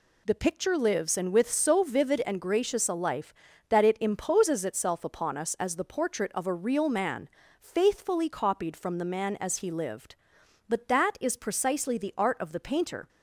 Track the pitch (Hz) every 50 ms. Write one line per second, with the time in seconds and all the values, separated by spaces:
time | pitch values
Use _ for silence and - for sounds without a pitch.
0 | _ _ _ _ _ - 202 _ - 339 - _ - 381 370 311 240 214 196 165
1 | 160 156 - 190 180 185 185 226 240 - - - - 302 311 381 392 294 220 269
2 | 294 254 285 233 - - 202 185 180 185 202 226 254 - - 220 - - 180 170
3 | 180 170 131 139 156 - - _ - - - _ _ _ 226 214 208 220 214 -
4 | - 214 208 - - - 320 427 453 330 294 202 180 190 - - - 185 170 165
5 | - 160 - - 170 151 139 143 160 - - - 185 185 170 165 185 _ - 294
6 | 330 - - - 202 - - 185 170 190 180 165 180 233 262 294 311 311 240 196
7 | 190 165 127 113 135 - _ - - _ _ _ _ - - 339 359 415 403 -
8 | - - 370 330 330 311 - - 233 202 196 - 175 160 156 - - 180 175 170
9 | 170 175 180 185 196 196 - - - 185 - - - 180 165 160 160 127 107 120
10 | - - - _ _ _ _ _ _ _ _ _ _ - 226 233 - - 247 262
11 | 339 415 - - - 254 - _ - 226 190 - - 262 285 285 - 254 240 214
12 | 190 196 - - 202 240 247 - 185 160 156 170 - - 262 330 339 - - 104
13 | - _ _ _